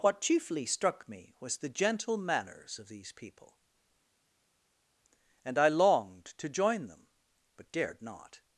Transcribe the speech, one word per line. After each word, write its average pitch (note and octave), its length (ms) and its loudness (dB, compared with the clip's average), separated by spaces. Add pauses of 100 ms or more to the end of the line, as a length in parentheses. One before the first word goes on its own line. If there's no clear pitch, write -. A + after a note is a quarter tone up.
What G3+ 180 4
chiefly F3 460 0
struck - 420 0
me F#2 320 -16
was B2+ 180 -6
the D3+ 120 -8
gentle G#3+ 480 -2
manners A2+ 640 -4
of G2+ 80 -16
these G#2 240 -14
people; - 480 -18 (1800)
and B2+ 140 0
I D3 100 8
longed D3 560 4 (140)
to D#3 100 -6
join F#3+ 380 0
them, E2+ 220 -20 (500)
but - 140 -20
dared - 280 -4
not. A2 400 -16 (180)